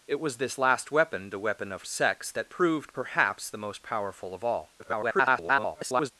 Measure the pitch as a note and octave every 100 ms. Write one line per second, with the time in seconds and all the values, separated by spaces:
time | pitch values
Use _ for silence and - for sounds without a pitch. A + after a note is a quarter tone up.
0 | - C#3+ D#3 B2 B2+ - C3 B2 - D3+
1 | D#3+ F#2 G2 G2 G#2+ G2+ G2+ F#2 - -
2 | C3 F#2+ - A#2 A#2 - F3 D#3 - -
3 | B2 E3+ G#2+ G2+ - G#2+ G#2 G2 - A2+
4 | G2+ - F#2+ F#2 A#2 G2 D2+ _ - A2+
5 | A2+ - C3 B2+ - C3+ G2 - - B2
6 | C3